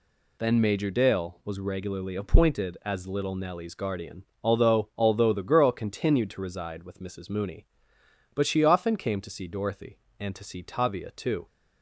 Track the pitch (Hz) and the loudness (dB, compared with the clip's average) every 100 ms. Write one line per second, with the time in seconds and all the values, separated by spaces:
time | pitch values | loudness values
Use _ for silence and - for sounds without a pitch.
0 | _ _ _ _ 113 117 110 101 101 98 | _ _ _ _ 0 4 4 2 -2 2
1 | 131 101 85 - - 98 98 98 98 95 | 2 2 -2 -10 -8 -6 -4 -4 -4 -6
2 | 95 92 101 156 165 139 92 87 104 98 | -6 -8 6 6 6 0 -6 -6 -6 -6
3 | 92 98 98 95 92 87 85 - 98 92 | -4 -6 -4 -6 -6 -8 -12 -8 -6 -6
4 | 80 95 - _ 113 117 117 110 107 - | -8 -14 -20 _ 2 4 6 4 0 2
5 | 113 110 113 101 95 160 135 - 107 - | 2 4 4 2 2 4 4 2 -8 -2
6 | 160 139 104 - 95 92 85 82 90 - | 2 2 0 -6 -8 -6 -8 -8 -14 -14
7 | 92 - 87 104 98 82 _ _ _ _ | -14 -12 -6 -4 -4 -8 _ _ _ _
8 | _ _ _ - 147 156 151 180 233 220 | _ _ _ -2 0 4 4 4 2 -2
9 | - 101 101 - 90 98 101 95 80 - | -2 -4 -6 -12 -8 -4 -4 -6 -16 -20
10 | _ _ 101 95 - 92 85 - 123 101 | _ _ -10 -10 -12 -14 -10 -4 -4 -4
11 | 78 - 127 98 - _ _ _ | -10 -8 -4 -4 -8 _ _ _